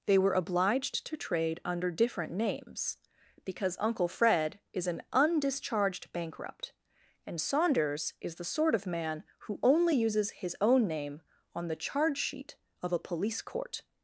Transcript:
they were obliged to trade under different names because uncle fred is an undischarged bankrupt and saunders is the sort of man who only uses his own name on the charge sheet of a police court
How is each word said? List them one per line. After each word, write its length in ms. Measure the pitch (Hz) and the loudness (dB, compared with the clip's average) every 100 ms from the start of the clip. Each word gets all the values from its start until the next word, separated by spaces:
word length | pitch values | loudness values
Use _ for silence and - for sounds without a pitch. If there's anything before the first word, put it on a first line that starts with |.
they 120 | - 196 | 4 4
were 160 | 190 | 4
obliged 720 | 185 175 175 190 254 262 - | 0 0 2 2 0 -2 -8
to 120 | - 302 | -8 -8
trade 440 | - 165 165 160 | -2 -2 0 -2
under 280 | 180 175 175 | -4 -2 -2
different 420 | 170 240 - 160 | 0 0 0 -6
names 640 | 180 226 - - - - - _ _ _ - | -2 -2 -4 -8 -8 -8 -10 _ _ _ -12
because 320 | - - 190 - | -10 -4 -4 0
uncle 280 | 220 226 175 | -2 0 -2
fred 520 | - 226 175 156 - _ | 2 4 4 0 -6 _
is 140 | - 175 | -4 -4
an 160 | 170 - | -6 -2
undischarged 1000 | 247 311 330 277 262 - 220 202 185 - | 2 4 4 0 -2 -4 0 0 -2 -8
bankrupt 640 | 175 165 - - - - _ _ _ _ _ | -6 -6 -8 -12 -10 -16 _ _ _ _ _
and 140 | - 170 | -8 -6
saunders 760 | - 277 349 202 151 147 - - | 0 2 4 4 4 0 -4 -6
is 160 | 180 | -8
the 80 | 165 | -6
sort 320 | 175 - 320 | -6 2 4
of 120 | 226 185 | 2 0
man 360 | 170 160 156 - _ | -2 -2 -4 -8 _
who 200 | - 208 | -8 2
only 340 | 240 320 339 | 4 6 4
uses 360 | 285 226 208 202 | 4 4 2 -2
his 240 | - 180 - | -4 -8 0
own 260 | 220 262 202 | 4 4 4
name 340 | 156 147 147 _ _ _ | 0 -6 -10 _ _ _
on 140 | 180 170 | -6 -4
the 80 | 160 | -4
charge 420 | - 285 311 277 | -4 0 0 0
sheet 380 | - - - - _ _ | -4 -6 -12 -18 _ _
of 100 | 175 | -2
a 80 | 170 | -2
police 420 | - 165 214 214 | -2 -2 -2 -2
court 400 | - - - - _ _ | -6 -6 -6 -10 _ _